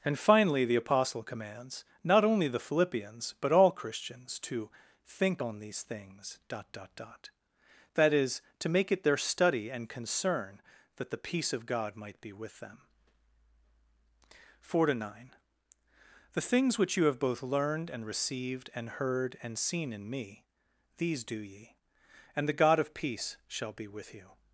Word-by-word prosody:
And 145 0 0
finally, 185 -9 +6
the 120 0 +3
apostle 130 -1 +1
commands, 120 +3 -11 0.2
not 205 +5 +7
only 210 -7 +4
the 120 -3 -3
Philippians, 120 - -2
but 140 - -1
all 185 +2 +9
Christians, 125 -1 -8
to 115 -4 -6 0.4
think 190 -2 -1
on 110 -3 -5
these 105 -1 -7
things 100 -3 -12
dot - - -10
dot - - -14
dot - - -15 0.7
that 155 -1 +6
is, 135 -3 +2 0.2
to 170 - -2
make 190 +3 +2
it 190 -1 +1
their 145 -1 +4
study 175 -12 +2
and 120 -3 -8
concern 115 - -2 0.3
that - - -8
the - - -5
peace 170 -4 -2
of 115 - -5
God 110 -3 -4
might 105 -4 -14
be 110 - -13
with 110 +2 -13
them. - - -15 1.8
Four 165 -1 +2
to 145 - +3
nine. 115 +3 -9 1.0
The - - -2
things 250 -1 +3
which 190 0 +2
you 170 -4 +4
have 140 -5 +2
both 125 -2 -1
learned 145 +5 -1
and 115 -3 -9
received 130 +3 -3
and 115 -1 -7
heard 130 -1 -3
and 115 -2 -9
seen 160 -1 -1
in 105 0 -11
me, 115 -6 -9 0.5
these 160 -9 -2
do 110 -1 -7
ye: 105 +2 -16 0.6
and 145 0 -1
the 150 - +1
God 155 +1 +6
of 150 0 -2
peace 130 -9 -5
shall 110 -1 -6
be 110 -2 -11
with 105 +1 -14
you. - - -19
130 Hz, 165 wpm, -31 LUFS, 110-155 Hz, 1.8 s, all